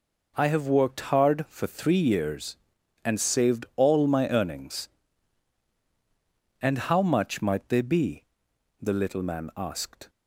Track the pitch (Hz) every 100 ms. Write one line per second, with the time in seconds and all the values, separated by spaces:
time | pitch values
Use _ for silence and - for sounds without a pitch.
0 | _ _ _ - 147 156 139 139 131 -
1 | - 139 143 147 151 - 101 - 147 185
2 | 147 95 76 71 - - _ _ _ _
3 | 117 107 - 127 123 117 - - 135 151
4 | 147 135 131 117 90 71 67 - - _
5 | _ _ _ _ _ _ _ _ _ _
6 | _ _ _ _ _ _ 131 135 - 175
7 | 196 127 98 - 104 98 _ 123 123 170
8 | 117 - _ _ _ _ _ _ 104 98
9 | 95 95 92 82 80 - 90 - - _
10 | - _